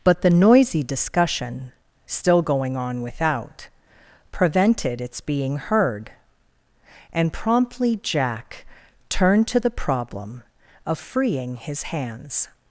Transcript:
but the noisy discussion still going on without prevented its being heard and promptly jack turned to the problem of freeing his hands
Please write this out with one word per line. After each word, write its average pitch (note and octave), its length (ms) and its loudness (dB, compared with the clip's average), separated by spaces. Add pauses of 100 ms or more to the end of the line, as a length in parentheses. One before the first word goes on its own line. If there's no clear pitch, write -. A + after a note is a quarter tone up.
but F3+ 200 2
the F3+ 80 6
noisy G3 520 6
discussion B2+ 880 -4 (340)
still F3 340 2
going C3+ 340 -2
on B2 260 -6
without B2+ 680 -4 (640)
prevented F3 680 2
its B2 220 -10
being C#3+ 360 -2
heard C3 520 -2 (1040)
and E3 180 2
promptly A#3+ 720 0
jack B2 640 -4 (440)
turned G3+ 400 4
to B3 100 0
the A#3 100 0
problem A#2+ 720 -6 (460)
of D#3+ 100 -2
freeing C3+ 600 -4
his D3 260 -10 (100)
hands B2+ 560 -8 (200)